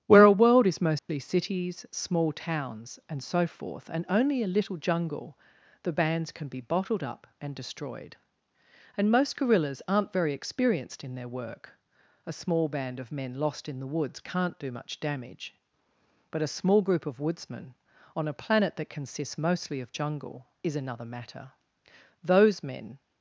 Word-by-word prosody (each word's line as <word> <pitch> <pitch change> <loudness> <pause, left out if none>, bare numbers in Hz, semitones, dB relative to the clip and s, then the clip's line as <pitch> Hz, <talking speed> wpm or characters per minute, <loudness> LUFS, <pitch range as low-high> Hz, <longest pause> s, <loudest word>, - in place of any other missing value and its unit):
Where 205 0 +13
a 205 - +13
world 235 +3 +8
is 185 - 0
mostly 155 -2 0
cities, 180 +3 -2
small 165 -3 0
towns, 135 -8 -6
and 145 -5 -7
so 175 +4 +1
forth, - - -11
and 165 +1 -4
only 250 +6 +3
a - - -2
little 195 0 0
jungle, 165 -3 -3 0.5
the 175 - -2
bands 165 0 0
can 155 - -9
be 130 -1 -9
bottled 185 - -1
up - - -8
and 145 -1 -8
destroyed. 130 -1 -10 0.8
And 205 +1 +3
most 255 +5 +4
guerrillas 180 - +2
aren't 200 +1 +1
very 170 -6 +1
experienced 215 - -1
in 130 -2 -9
their 125 -1 -9
work; 120 -2 -10 0.5
a - - -7
small 165 -3 0
band 130 -4 -5
of 130 -3 -11
men 135 -4 -6
lost 150 +1 -3
in 135 -3 -8
the 135 - -8
woods 150 -1 -3
can't 180 -1 -3
do 135 -2 -6
much 120 - -9
damage. 145 -5 -6 0.7
But 160 - -4
a 155 - -2
small 200 +3 +5
group 185 -5 +1
of 140 -4 -7
woodsmen, 150 -4 -6 0.4
on 160 -1 -2
a 150 - -3
planet 215 -2 +2
that 155 - -6
consists 145 -1 -7
mostly 160 -3 -1
of 125 - -11
jungle, 145 -4 -6 0.2
is 170 -4 -2
another 125 -5 -6
matter. 120 +3 -13 0.7
Those 190 +2 +6
men 130 -2 -10
155 Hz, 170 wpm, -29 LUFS, 135-185 Hz, 0.8 s, Where